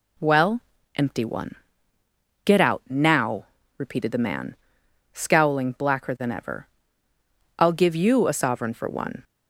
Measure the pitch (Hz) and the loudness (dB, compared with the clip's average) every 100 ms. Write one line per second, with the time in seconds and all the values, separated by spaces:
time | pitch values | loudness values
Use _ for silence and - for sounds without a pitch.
0 | _ _ 156 151 175 233 _ _ _ - | _ _ 2 4 4 0 _ _ _ -2
1 | 139 - 113 - - - _ _ _ _ | -2 -2 -4 -6 -8 -14 _ _ _ _
2 | _ _ _ _ - 202 143 107 _ 135 | _ _ _ _ 2 4 4 0 _ 0
3 | 156 156 113 104 - _ _ _ 135 127 | 4 2 0 -6 -12 _ _ _ -8 -6
4 | 117 117 113 69 64 - _ _ _ _ | -4 -2 -4 -4 -10 -14 _ _ _ _
5 | _ - - 165 151 139 127 123 143 139 | _ -14 2 4 4 0 -4 -2 -2 -2
6 | - 123 123 107 - 55 - _ _ _ | -4 -6 -6 -6 -8 -12 -14 _ _ _
7 | _ _ _ _ _ - 170 165 180 160 | _ _ _ _ _ 0 0 2 0 2
8 | 202 262 180 151 135 123 113 117 - - | 2 2 0 0 -2 -2 -6 -6 -8 -6
9 | - - _ _ | -8 -10 _ _